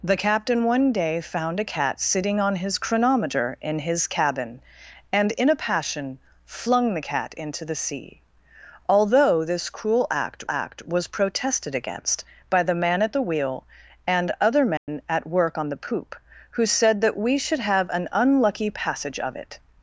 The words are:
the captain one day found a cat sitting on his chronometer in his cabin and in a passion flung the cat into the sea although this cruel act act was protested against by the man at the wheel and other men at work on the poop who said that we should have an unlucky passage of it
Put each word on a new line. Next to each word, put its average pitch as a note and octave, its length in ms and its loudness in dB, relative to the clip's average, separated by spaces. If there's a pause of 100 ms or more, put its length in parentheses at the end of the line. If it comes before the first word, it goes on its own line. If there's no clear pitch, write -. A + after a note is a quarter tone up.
the F#3 140 2
captain G#3+ 460 2
one B3+ 300 4
day E3 280 0
found E3 380 -4
a G#3+ 60 -2
cat C#3+ 340 -2
sitting G3+ 400 0
on G3 160 0
his F#3 240 -4
chronometer G#3+ 800 0
in D3+ 160 -4
his E3+ 300 -2
cabin B2+ 520 -2 (520)
and G#3 220 2
in B3 140 0
a D#4 80 4
passion D3 640 -4 (260)
flung A#3+ 520 0
the D#3 80 -6
cat C3 320 -6
into D#3 300 -8
the D#3 100 -4
sea - 480 -10 (680)
although G#3 560 6
this F3 240 -4
cruel A3 400 0
act - 400 -4
act - 400 -6
was F3 220 -2
protested G3 680 -2
against - 480 -4 (260)
by F3+ 140 4
the E3+ 120 2
man F3 280 2
at G#3+ 80 0
the C#4 120 0
wheel C#3+ 440 -2 (400)
and F3+ 320 0
other A#3+ 260 4
men D3+ 440 -2
at D#3+ 180 0
work E3 320 0
on D3+ 120 -2
the C#3+ 120 -8
poop - 320 -6 (360)
who A#3 140 0
said A3 360 4
that G#3+ 160 2
we A#3+ 200 2
should C#4+ 220 -2
have G3 320 0
an F3+ 220 -2
unlucky A3 580 4
passage - 480 -6
of B2+ 160 -4
it - 240 -14 (240)